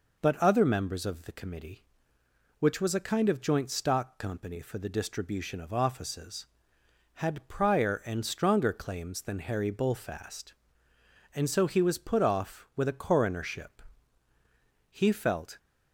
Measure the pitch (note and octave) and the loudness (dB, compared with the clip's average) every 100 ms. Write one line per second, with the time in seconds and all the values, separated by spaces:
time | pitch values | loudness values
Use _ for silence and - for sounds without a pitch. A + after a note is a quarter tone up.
0 | _ _ D#3 D3 F3 G3+ C#3 G2+ F#2+ F#2 | _ _ 0 4 4 6 4 4 0 -4
1 | G#2 E2 - - F#2+ E2 D#2 F#2 _ _ | -4 -6 -12 -12 -10 -10 -12 -16 _ _
2 | _ _ _ _ _ _ D3+ - F#3 F#3 | _ _ _ _ _ _ 2 2 -2 -2
3 | - A3 G#3+ C#3+ - D3 B2+ - - C3 | 0 2 2 2 2 2 0 -4 0 0
4 | B2 _ G2+ F#2 F#2+ E2+ - G#2 G2 G#2 | -2 _ -6 -6 -8 -10 -10 -8 -2 -2
5 | G2 - E2+ G2+ F2 F#2 E2 A2+ B2+ B2+ | -2 -6 -4 -4 -6 -10 -4 0 0 -2
6 | - - E2+ - - _ _ _ _ _ | -12 -10 -12 -14 -14 _ _ _ _ _
7 | _ - D#3+ D3+ _ - G3+ F#3+ G#2+ G2+ | _ -4 -4 -4 _ 0 4 4 4 0
8 | - A2+ A2 - F3+ G#3+ B2 - - F#2 | -4 -4 -4 0 4 4 4 0 -8 -8
9 | E2+ F2+ - G2 - A2 G#2 G#2 C3 A#2+ | -6 -8 -6 -6 -4 0 0 0 0 0
10 | - D#2 - - - _ _ _ _ _ | -6 -12 -12 -16 -16 _ _ _ _ _
11 | _ _ _ C#3+ C#3+ - F3+ F#3+ F3+ E3+ | _ _ _ -4 0 2 2 4 2 0
12 | - A3+ C#3 G2 G2 - - - C3+ C3+ | -2 2 4 2 -2 -12 -10 -2 -2 -2
13 | - E3 G#2+ F2+ D#2+ - D#2 _ - - | 4 4 4 0 -6 -10 -14 _ -20 -20
14 | _ _ _ _ _ _ _ _ _ - | _ _ _ _ _ _ _ _ _ 0
15 | G3+ G#3 - F2 D#2 - _ _ _ | 2 2 -2 -2 -6 -18 _ _ _